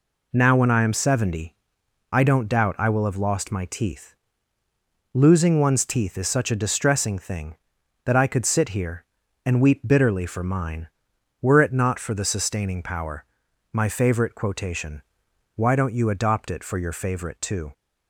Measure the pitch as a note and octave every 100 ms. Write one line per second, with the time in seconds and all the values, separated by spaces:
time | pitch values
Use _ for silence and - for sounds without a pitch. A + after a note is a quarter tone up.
0 | _ _ _ B2 B2+ B2+ B2 A#2 A2+ G#2+
1 | C#3 C3+ G2 E2 D#2+ _ _ _ _ _
2 | _ B2 C3+ C3+ G#2 A#2 G#2 - A2 G#2+
3 | G#2+ F#2+ G2+ G2 - G2 F2+ - G#2+ C#2
4 | - _ _ _ _ _ _ _ _ _
5 | _ B2+ D3 E3+ F3 D#3+ C#3+ C3 - C3
6 | G2 - F#2 C3 - A2 G#2 - C#3+ C#3
7 | A2+ F#2+ - F2 D#2 - _ _ _ _
8 | - B2 C3+ C3 - - D#3+ G2 E2+ E2+
9 | _ _ _ _ B2+ B2 C#3 C3+ A2+ C#3
10 | B2+ F#2+ F2 - F2+ F#2+ E2 D#2+ E2 _
11 | _ _ _ _ B2+ D3 C#3+ C3 B2 -
12 | - G2+ F#2+ G2+ - G#2+ G2+ F2+ - F2
13 | D#2+ D2 _ _ _ _ _ A2 G#2+ -
14 | B2 A#2 A2+ - G#2 F#2+ F#2+ E2+ D#2 D2
15 | _ _ _ _ _ - A#2 C3+ C3+ A#2+
16 | A2+ G2+ A2 A2 - E2 - F#2+ E2+ -
17 | F#2+ F2+ E2+ - - G2 D2 - _ _